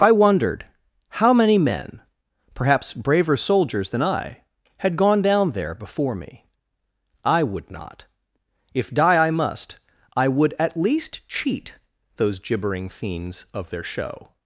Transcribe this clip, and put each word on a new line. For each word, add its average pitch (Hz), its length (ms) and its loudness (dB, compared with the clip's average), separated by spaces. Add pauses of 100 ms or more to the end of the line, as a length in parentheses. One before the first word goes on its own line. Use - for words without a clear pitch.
I 220 100 6
wondered 202 540 4 (440)
how 233 220 2
many 220 280 6
men, 113 420 -2 (540)
perhaps 135 360 0
braver 147 460 2
soldiers 156 540 0
than 120 100 -2
I, - 400 -4 (360)
had 180 200 -2
gone 202 240 4
down 196 300 2
there 85 240 -4
before 123 400 -4
me. - 320 -14 (760)
I 160 200 2
would 98 260 -4
not. - 360 -16 (680)
If 127 160 -2
die 160 340 4
I 160 60 2
must, 160 480 -4 (400)
I 131 100 2
would 143 300 2
at 160 180 -2
least 233 520 -4
cheat - 480 -6 (400)
those 104 240 -2
gibbering 95 500 -4
fiends 90 640 -8
of 95 160 -8
their 87 140 -8
show. - 480 -10 (140)